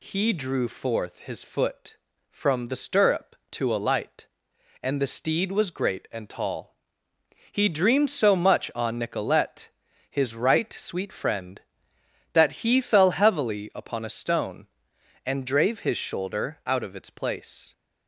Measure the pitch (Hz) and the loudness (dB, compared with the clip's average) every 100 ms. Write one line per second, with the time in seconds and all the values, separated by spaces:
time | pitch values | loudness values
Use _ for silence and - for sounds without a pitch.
0 | - 196 220 175 131 131 120 - 131 110 | -6 0 0 0 -2 0 -2 -2 -2 0
1 | 90 - - 117 - - 123 - - _ | -2 -8 -10 -10 -6 -2 -2 -2 -20 _
2 | _ _ _ - 143 127 120 127 - 190 | _ _ _ -2 0 0 -2 -2 0 4
3 | 180 98 - _ _ - 127 107 110 131 | 4 2 -6 _ _ -4 0 0 2 0
4 | - - - _ _ _ _ _ 131 143 | -2 -18 -20 _ _ _ _ _ -4 0
5 | 135 - 160 160 185 196 196 - 117 95 | 0 0 -2 -2 0 0 -2 0 -2 -2
6 | - 113 104 - 104 85 - _ _ _ | -8 -12 -10 -4 -4 -4 -10 _ _ _
7 | _ _ _ _ - - 208 151 196 269 | _ _ _ _ -8 0 0 2 2 2
8 | 294 - 214 185 185 170 - 120 117 120 | 2 4 4 4 4 2 0 -4 -2 -2
9 | 117 110 110 156 - - - _ _ _ | -4 -4 0 0 0 -8 -14 _ _ _
10 | _ - 127 113 127 156 220 - - 180 | _ -2 -2 0 2 2 0 -6 -4 -4
11 | 196 - 131 101 90 98 _ _ _ _ | -6 -4 -2 -2 -6 -16 _ _ _ _
12 | _ _ _ 160 151 - 226 254 - 208 | _ _ _ 4 4 2 2 2 4 6
13 | 185 147 208 180 123 104 107 - - 113 | 6 6 2 2 -2 -4 -8 -12 -8 -6
14 | 110 - - 170 107 95 98 _ _ _ | -2 -2 0 0 -2 -8 -18 _ _ _
15 | _ _ 127 139 127 139 180 220 143 120 | _ _ -4 -4 0 2 2 0 -2 -2
16 | - 104 95 104 127 156 - 131 104 95 | -4 -4 -2 -4 -4 -6 -4 -2 -4 -10
17 | - - 127 104 - - - _ _ _ | -14 -6 -4 -4 -6 -8 -10 _ _ _